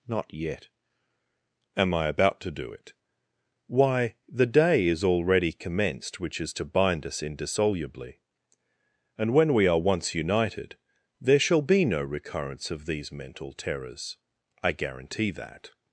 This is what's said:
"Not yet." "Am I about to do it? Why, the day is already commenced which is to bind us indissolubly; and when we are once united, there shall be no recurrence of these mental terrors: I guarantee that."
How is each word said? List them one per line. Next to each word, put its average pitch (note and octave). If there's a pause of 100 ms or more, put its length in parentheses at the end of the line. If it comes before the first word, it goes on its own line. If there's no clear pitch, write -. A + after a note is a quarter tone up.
"Not A2+
yet." D#2 (1080)
"Am F#2
I D#2+
about F#2+
to G2
do C#2
it? - (720)
Why, B2+ (140)
the B2+
day D3
is E2+
already F2+
commenced F2
which E2
is D#2+
to -
bind F2+
us -
indissolubly; D2+ (960)
and A2
when D#3
we G#2
are E2+
once F2
united, F#2+ (420)
there C3+
shall D#3
be F#3
no F2
recurrence C#2+
of D#2
these D#2
mental C#2
terrors: C2 (460)
I F2+
guarantee C#2+
that." - (220)